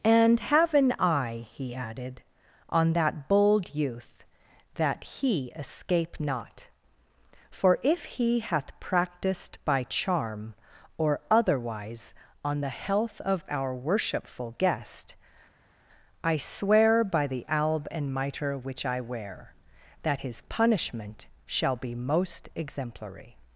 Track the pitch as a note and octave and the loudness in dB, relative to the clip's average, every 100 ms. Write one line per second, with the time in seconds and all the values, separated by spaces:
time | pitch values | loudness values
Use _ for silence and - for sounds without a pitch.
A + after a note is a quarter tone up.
0 | A3 A3+ A#3 A#3 - D4+ E4 D4 C4+ - | 6 6 6 4 4 4 4 4 4 2
1 | F3 D3+ A#2+ A#2 A#2 - C3 B2 A#2 A2+ | 2 2 0 -6 -12 -8 -6 -4 -6 -6
2 | B2+ B2+ _ _ _ _ - E3 E3 E3 | -8 -10 _ _ _ _ -2 2 4 4
3 | D#3 D#3+ C#3 G3+ G#3 G#3 F3 D3 C#3+ A#2+ | 2 -2 2 4 6 4 0 -2 -2 -4
4 | - - - _ _ _ _ - D3+ B2+ | -12 -20 -20 _ _ _ _ -2 0 0
5 | - - C4+ F3 B2+ E3 C#3 - - F3 | -8 -2 0 0 -2 -8 -8 -8 0 0
6 | E3 - D3 B2+ A2 - - _ _ _ | 0 -4 -4 -4 -6 -16 -20 _ _ _
7 | _ _ _ - _ - F#3 F3+ C4 E4+ | _ _ _ -20 _ 2 4 4 2 0
8 | - - A#3 A#3+ - D#3+ - - - F3+ | -2 -2 0 0 0 -4 -4 -14 -2 0
9 | F3+ - F#3+ F#3+ - - - C3+ B2+ - | 0 -2 -2 -2 -8 -6 0 0 0 -2
10 | - F3 A2+ G#2+ A2 - _ - - - | 0 0 -2 -6 -10 -14 _ -20 -20 -2
11 | D#3 D3 - A3 G#3 C3+ A#2 G#2+ G#2 A#2 | 0 0 4 4 4 0 -2 -6 -8 -8
12 | - - - _ D3 D3 C#3 - - G3+ | -10 -12 -20 _ -2 -2 -2 -4 0 0
13 | A3+ - - F#3+ - C#3+ C3+ B2+ C3+ G#3 | 0 -4 -2 -2 -2 -4 -2 -4 0 0
14 | - C3 - - A#2+ A#2+ F#3 A2+ A2+ - | 0 -4 -6 -8 -8 0 2 2 -4 -8
15 | - - _ - - _ _ _ _ - | -10 -14 _ -20 -20 _ _ _ _ -20
16 | _ _ E3 D#3+ - - G3 G#3+ A3 A3+ | _ _ -2 0 -2 -2 4 6 6 4
17 | G#3 E3 C#3+ C3 - D3+ D3+ D#3 D3+ D#3+ | 2 0 0 -4 -2 0 2 0 -2 -4
18 | C#3+ C3 C#3 - C#3+ C#3 B2+ B2+ C3+ B2+ | -2 -2 -4 -4 -4 -4 -6 -4 -4 -4
19 | A#2 A#2+ G2+ F2+ E2 - - - - - | -4 -6 -6 -12 -16 -20 -20 -20 -20 -6
20 | D#3 C#3+ C3 A#2 _ - A#3 G#3+ - A#2 | -4 -2 -4 -6 _ 2 4 4 0 -6
21 | G#2 A2 - - - - D3+ B2 B2+ A#2+ | -10 -10 -14 -16 -6 -2 0 -2 -4 -4
22 | B2+ D#3+ F#3 - - - D3 - A#2+ - | 0 0 0 -6 -10 -8 -8 -6 -8 -8
23 | G#2 F#2 - - - | -12 -12 -18 -20 -20